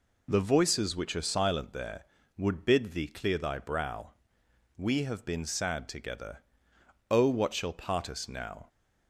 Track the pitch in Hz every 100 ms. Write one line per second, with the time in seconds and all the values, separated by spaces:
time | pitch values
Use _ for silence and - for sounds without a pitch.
0 | _ _ - 101 98 143 175 - 98 87
1 | 82 87 - 98 98 82 65 65 58 53
2 | - _ _ - 98 85 117 135 107 85
3 | 76 - 104 87 78 69 69 78 71 55
4 | - _ _ _ _ _ _ - 98 139
5 | 139 107 - 82 78 - 92 78 64 73
6 | 60 62 55 - _ _ _ _ _ _
7 | _ 113 135 120 104 - 90 - - 90
8 | 82 69 - 64 57 50 - _ _ _